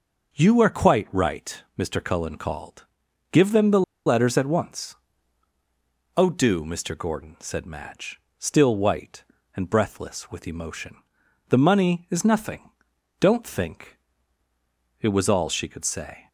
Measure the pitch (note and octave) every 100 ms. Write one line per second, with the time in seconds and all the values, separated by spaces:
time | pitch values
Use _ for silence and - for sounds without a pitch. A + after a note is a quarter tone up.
0 | _ _ _ - F3 A#3+ G#3 - F#3 C3
1 | - F#2+ E2 D2 - - _ - F#2 G2
2 | - F2+ E2 D#2 - D#2 E2 - _ _
3 | _ _ _ C#3+ G3 G#3+ G#3+ G3 F3+ _
4 | - A#2 B2 C#3+ C3+ E3 - - - -
5 | _ _ _ _ _ _ _ _ _ _
6 | _ - F#3 - B2+ F2 D#2 E2+ - D#2
7 | F2 D2+ D#2 D#2 - D#2+ - D2+ D2+ -
8 | - - _ _ - D#3 C3+ G#2 G2+ E2
9 | - - _ _ _ - F2+ A2 G2 -
10 | D#2 - - F2 - E2 E2 - - -
11 | _ _ _ _ _ B2 D#3 G3+ F3+ E3+
12 | _ E3+ A3 G#3+ - - - _ _ _
13 | _ _ F3 A#3 - - E2 - - _
14 | _ _ _ _ _ _ _ _ _ _
15 | A2 G2 F#2+ F#2+ D#2 - - - - -
16 | D2+ - _